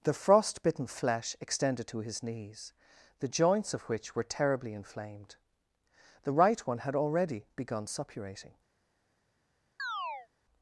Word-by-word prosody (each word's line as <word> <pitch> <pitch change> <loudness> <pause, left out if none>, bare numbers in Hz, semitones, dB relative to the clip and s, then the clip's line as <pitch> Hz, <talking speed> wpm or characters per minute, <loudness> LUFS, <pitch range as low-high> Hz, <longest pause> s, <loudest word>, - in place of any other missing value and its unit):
The 155 - +3
frost 205 +6 +6
bitten 160 -6 +1
flesh 115 -2 -2
extended 130 -5 0
to 115 -1 -7
his 110 +1 -6
knees, 115 -2 -9 0.5
the 140 - -2
joints 180 - +3
of - - -8
which 110 -2 -5
were 115 - 0
terribly 135 -7 0
inflamed. 105 0 -13 0.9
The 140 - -1
right 180 +10 +6
one 120 -2 -2
had 135 +3 -4
already 150 - +1
begun 115 -5 -5
suppurating. 105 -5 -9
125 Hz, 125 wpm, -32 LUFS, 110-150 Hz, 0.9 s, frost